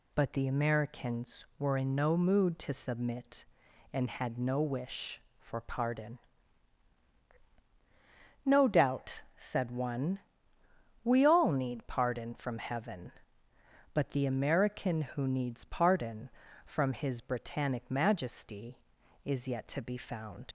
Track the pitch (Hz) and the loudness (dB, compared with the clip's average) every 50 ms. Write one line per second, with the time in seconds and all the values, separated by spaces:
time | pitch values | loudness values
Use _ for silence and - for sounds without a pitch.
0 | _ _ _ - 143 - - 139 135 131 131 143 147 151 151 151 147 - - - | _ _ _ 0 0 2 2 0 0 2 2 2 2 4 4 2 2 0 -6 -6
1 | - 120 120 117 120 - - - - - _ _ 143 139 135 135 131 135 135 139 | -4 -4 -4 -4 -6 -8 -12 -18 -18 -20 _ _ 0 0 2 2 2 0 2 2
2 | 147 156 165 175 175 180 196 202 190 180 165 - - - 135 - - - 120 117 | 2 2 2 4 4 4 4 4 4 2 0 -2 -4 -6 -6 -4 -4 -4 -4 -2
3 | 120 120 117 123 - _ - - - - _ _ _ _ - - - - - 135 | -2 -2 -4 -6 -10 _ -14 -14 -14 -18 _ _ _ _ -20 -20 -20 -6 -2 -2
4 | 127 120 - - 127 120 117 120 123 127 131 143 156 147 135 127 127 - - - | -2 -2 -2 -4 -6 -4 -2 -2 -2 0 0 0 0 0 -2 -4 -6 -8 -8 -10
5 | - - - - _ _ _ _ - - - 117 - - - - 120 117 120 117 | -8 -10 -12 -14 _ _ _ _ -14 -8 -8 -8 -6 -6 -4 -2 -2 -2 -2 -6
6 | 110 110 120 - _ _ _ _ _ _ _ _ _ _ _ _ _ _ _ _ | -10 -12 -14 -16 _ _ _ _ _ _ _ _ _ _ _ _ _ _ _ _
7 | _ _ _ _ _ _ - - - _ _ - _ _ _ _ _ _ _ _ | _ _ _ _ _ _ -20 -20 -20 _ _ -20 _ _ _ _ _ _ _ _
8 | _ _ - - - - _ _ _ 269 277 285 277 240 180 175 143 131 131 - | _ _ -20 -20 -20 -20 _ _ _ 4 6 6 6 6 6 6 6 6 2 -4
9 | - - - - - - _ - - - - 143 127 120 123 123 123 123 117 120 | -8 -12 -14 -14 -16 -20 _ -16 -14 -2 0 0 0 0 -2 -4 -2 -2 -2 -2
10 | 139 170 196 196 _ _ _ _ _ _ _ _ _ _ - - _ _ _ _ | 0 -2 -2 -4 _ _ _ _ _ _ _ _ _ _ -20 -20 _ _ _ _
11 | _ 226 247 262 277 294 330 359 330 202 143 135 262 247 247 226 - - - - | _ 4 6 6 8 8 8 6 6 4 2 2 0 -2 -4 -8 -8 -6 0 0
12 | 123 123 120 117 117 117 117 - - 127 117 113 - - 120 117 113 - 101 90 | 0 0 0 -4 -6 -8 -10 -6 -6 -6 -6 -6 -6 -6 -6 -6 -6 -8 -12 -12
13 | - - - - - _ _ _ _ _ _ _ _ - - - - - - 151 | -12 -16 -16 -20 -20 _ _ _ _ _ _ _ _ -20 -20 -20 -20 -2 -2 -2
14 | 139 - - 143 139 135 131 135 139 143 160 180 202 208 - - - 185 165 160 | -2 2 0 0 2 2 2 2 2 4 4 4 4 2 0 -2 -2 0 0 0
15 | 151 - - - 135 131 131 131 127 123 117 - - - - - 170 175 190 156 | -2 -2 -2 -2 0 0 0 0 -2 -4 -6 -10 -10 -10 0 4 4 4 4 4
16 | 123 113 113 107 117 131 - - - - - - - - - - 143 135 123 - | 0 -6 -8 -10 -12 -14 -18 -20 -20 -20 -20 -20 -20 -6 -2 0 0 0 0 -2
17 | - 135 123 117 - - 127 117 _ - - 151 147 139 131 117 - - 135 135 | -2 -4 -4 -4 -4 -4 -6 -4 _ -6 -4 -2 -2 0 -2 -4 -4 -4 -2 2
18 | 151 196 214 170 180 120 - - - - 107 101 117 120 123 _ _ _ _ _ | 2 2 2 0 -2 -6 -8 -10 -12 -12 -12 -12 -12 -14 -16 _ _ _ _ _
19 | _ _ _ _ _ 139 139 123 - 135 123 110 - - - 143 131 - 123 123 | _ _ _ _ _ -4 -4 -2 -2 -4 -4 -4 -4 -6 -6 -6 -4 -6 -8 -8
20 | - - 123 110 110 107 92 104 123 - | -6 -8 -8 -8 -8 -10 -12 -12 -12 -12